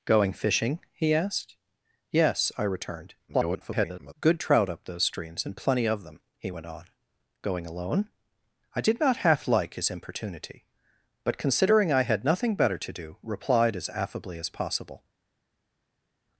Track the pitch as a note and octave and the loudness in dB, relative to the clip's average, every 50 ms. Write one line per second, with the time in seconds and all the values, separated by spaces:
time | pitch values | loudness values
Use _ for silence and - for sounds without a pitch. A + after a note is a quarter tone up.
0 | _ - A2+ G#2+ G#2 G2 F#2 - - G#2+ - - A2+ A#2+ D3+ E3+ _ _ _ _ | _ 4 4 4 4 2 0 0 0 0 0 2 0 -2 -2 -4 _ _ _ _
1 | D#3+ D#3 D#3 D#3 F3 G3+ - - - - - _ _ _ _ _ _ _ _ _ | 0 2 2 0 0 -2 -4 -8 -8 -10 -20 _ _ _ _ _ _ _ _ _
2 | _ _ - D#3 E3 C3+ G2 - - - - - G#2+ G2+ F#2+ F2+ - - E2+ D#2+ | _ _ 2 4 4 4 2 0 -4 -4 -2 -2 -2 -2 -2 -2 -4 -8 -8 -8
3 | D#2 F#2 - _ _ _ - C3+ F#2+ E2+ F2+ - - - G#2+ A#2+ G2+ E2 F2+ F#2 | -10 -16 -20 _ _ _ 0 0 0 0 -2 -4 -6 -4 0 0 0 0 -2 -12
4 | - C#2+ - _ - D#3 E3+ D#3+ - - D3 A#2+ G2+ F#2 E2+ - _ - F2 F2 | -14 -18 -16 _ 2 2 2 2 2 4 4 4 4 2 -2 -8 _ -10 -6 -4
5 | - - - - E2 E2 E2 - - G2 F#2+ - - C3+ C3 B2+ A#2 A2 A2 G#2 | -4 -4 -4 -6 -8 -8 -8 -8 -8 -8 -8 -2 0 0 2 2 2 0 0 -2
6 | F#2 D#2 D#2 - _ _ _ _ - G2 F2 E2+ D#2+ E2+ D#2+ E2 E2+ _ _ _ | -4 -14 -16 -18 _ _ _ _ -8 -8 -8 -6 -10 -10 -12 -12 -12 _ _ _
7 | _ _ _ _ _ _ _ _ - G#2 F#2 F2 E2+ E2 E2 F2+ F2 F#2 A#2+ F#3+ | _ _ _ _ _ _ _ _ -4 -2 -2 -2 -4 -6 -6 -6 -2 0 0 0
8 | G#3 - _ _ _ _ _ _ _ _ _ _ _ _ _ B2 A#2+ A3 A3+ - | 0 -2 _ _ _ _ _ _ _ _ _ _ _ _ _ 0 2 2 2 4
9 | D#4 C#4 A#3+ - - F3 D3+ - - - A#2+ G2+ E2+ - - - - - F#2 F2 | 2 2 2 4 4 4 4 4 4 2 2 2 2 -2 -6 -4 -4 -4 -4 -6
10 | - - - - - G2+ F2+ D#2+ - - - - _ _ _ _ _ _ _ _ | -8 -10 -10 -8 -6 -6 -8 -8 -12 -14 -16 -20 _ _ _ _ _ _ _ _
11 | _ _ _ _ _ A#2+ A#2 - - C#3+ - - F#3+ F#3+ A3 A3 G3+ E3+ C#3+ C3 | _ _ _ _ _ -2 -2 0 0 0 2 4 4 6 6 4 4 4 2 2
12 | B2+ A2 A2+ G2 A2 C3+ F3 - - A#3 G#3 E3+ C#3 G#2+ F#2+ D#2+ - - - - | 4 2 0 2 2 0 2 2 0 -2 2 2 2 2 2 -2 -6 -8 -8 -8
13 | E2 D#2+ - _ - A2 G#2+ - - - B2+ A#2 A#2 A#2 G#2 F#2 - - - G#2+ | -10 -10 -12 _ -8 -8 -8 -6 0 2 4 4 4 2 2 -2 -8 -6 -4 -4
14 | G2 - - G2+ - G2 F2 E2 E2 - - - G2 E2 - - - - C#2+ - | -4 -4 -4 -10 -8 -8 -8 -8 -8 -10 -6 -4 -4 -4 -4 -6 -8 -10 -14 -18
15 | _ _ _ _ _ _ _ _ _ _ _ _ _ _ _ _ _ _ _ _ | _ _ _ _ _ _ _ _ _ _ _ _ _ _ _ _ _ _ _ _
16 | _ _ _ _ _ _ _ | _ _ _ _ _ _ _